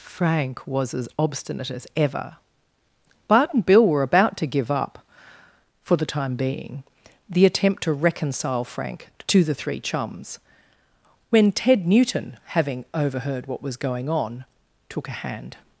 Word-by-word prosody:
Frank 160 -7 -2
was 135 -2 -3
as 125 -2 -5
obstinate 140 -3 -3
as 125 -1 -10
ever. 150 -3 -2 0.9
Bart 260 +10 +5
and 235 - +2
Bill 210 +5 +8
were 145 -5 +2
about 180 - +4
to - - -2
give 135 -4 -2
up, 140 -1 -3 0.8
for 175 - +3
the 155 -2 -2
time 135 -4 -3
being, 135 +1 -5 0.5
the 180 +1 +6
attempt 195 +1 +2
to 160 - +1
reconcile 140 -5 -1
Frank 125 - -9 0.2
to 190 -2 +6
the 155 -3 -2
three - - -6
chums, - - -6 0.9
when 215 -3 +6
Ted 235 -6 +3
Newton, 240 +6 +3
having 140 -7 -1
overheard 135 -3 -3
what 130 - -7
was 135 -3 -6
going 130 0 -4
on, 130 -6 -3 0.5
took - - -7
a - - -8
hand. - - -9
145 Hz, 150 wpm, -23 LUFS, 130-180 Hz, 0.9 s, Bill